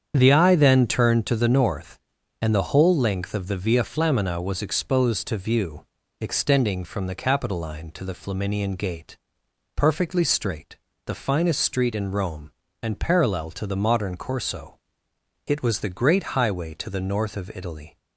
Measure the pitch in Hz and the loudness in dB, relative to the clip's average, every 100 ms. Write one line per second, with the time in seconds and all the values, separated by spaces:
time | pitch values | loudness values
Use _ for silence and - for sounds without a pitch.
0 | _ 131 127 147 180 175 139 131 123 - | _ 4 6 8 6 6 6 6 4 4
1 | 117 117 - 113 117 135 113 73 - - | 4 4 2 0 2 4 2 0 -10 -20
2 | _ _ _ _ 113 104 90 143 170 170 | _ _ _ _ 2 2 2 4 4 4
3 | 117 95 87 104 92 95 101 120 117 - | 0 -2 -4 -6 -4 -2 2 0 0 -2
4 | 160 131 95 85 90 98 98 - - 131 | 0 2 0 -2 -4 -4 -4 -6 -2 0
5 | 127 107 - 107 95 117 87 76 _ _ | 2 -2 -4 -4 -2 -2 -2 -6 _ _
6 | _ _ 107 - - 139 113 92 90 104 | _ _ -6 -4 0 2 2 -2 -6 -6
7 | 92 92 - 139 113 90 80 76 82 - | -6 -4 -2 -2 -2 -4 -4 -8 -10 -10
8 | 95 92 - 95 101 104 98 92 95 85 | -10 -8 -6 -4 -2 -2 -4 -4 -4 -6
9 | - - _ _ _ _ _ - 147 151 | -12 -20 _ _ _ _ _ 2 2 2
10 | 175 180 165 - 98 76 - - _ _ | -2 0 0 0 -2 -6 -12 -20 _ _
11 | - - - 143 175 143 - 127 123 107 | -8 -6 -2 0 2 0 -2 0 0 0
12 | 98 101 92 78 76 _ _ _ 113 104 | -2 0 -2 -4 -12 _ _ _ -6 -4
13 | - 180 123 90 80 - 104 98 107 113 | 2 2 2 0 -6 -8 -4 0 2 2
14 | 98 90 - 131 - 78 - _ _ _ | 0 -6 -6 -4 -4 -8 -12 _ _ _
15 | _ _ _ _ - 147 120 110 101 92 | _ _ _ _ -4 -2 0 -2 -6 0
16 | 127 185 - 131 117 92 82 78 - 95 | 2 2 0 -2 0 -2 -6 -8 -6 -4
17 | 95 101 110 101 92 98 90 78 73 _ | -2 -2 -2 -6 -8 -8 -8 -10 -14 _
18 | _ | _